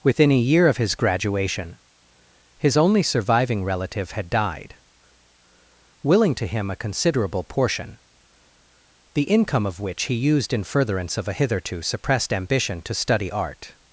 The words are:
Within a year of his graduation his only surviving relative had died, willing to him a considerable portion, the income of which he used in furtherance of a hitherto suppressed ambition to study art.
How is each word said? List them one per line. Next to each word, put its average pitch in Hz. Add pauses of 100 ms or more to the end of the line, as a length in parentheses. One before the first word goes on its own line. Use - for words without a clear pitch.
Within 143
a 135
year 147
of 131
his 113
graduation 95 (800)
his 143
only 190
surviving 117
relative 92
had 92
died, 98 (1300)
willing 170
to 117
him 98
a 95
considerable 104
portion, - (1200)
the 147
income 156
of 92
which 98
he 131
used 131
in 110
furtherance 98
of 98
a 101
hitherto 95
suppressed -
ambition 95
to -
study 101
art. - (180)